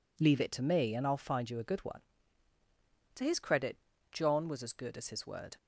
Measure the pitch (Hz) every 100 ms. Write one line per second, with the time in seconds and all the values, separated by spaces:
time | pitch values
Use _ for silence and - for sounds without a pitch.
0 | _ _ 156 135 - - 135 175 117 113
1 | 139 - - 131 117 117 110 - - -
2 | _ _ _ _ _ _ _ _ _ _
3 | _ - 269 339 - 147 131 - _ _
4 | _ - 156 147 165 135 120 - 123 120
5 | - 110 - 95 98 -